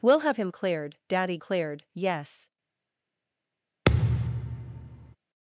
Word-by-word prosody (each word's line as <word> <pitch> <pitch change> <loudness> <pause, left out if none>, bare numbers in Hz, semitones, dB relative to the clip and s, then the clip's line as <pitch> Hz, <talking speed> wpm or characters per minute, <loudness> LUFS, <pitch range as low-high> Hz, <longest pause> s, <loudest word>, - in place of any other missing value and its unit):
We'll 275 +6 +8
have 290 -4 +2
him 200 -5 -1
cleared, 165 -5 -3
daddy 185 -2 +1
cleared, 155 -3 -3
yes! 175 -6 -4
180 Hz, 80 wpm, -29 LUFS, 155-195 Hz, -, We'll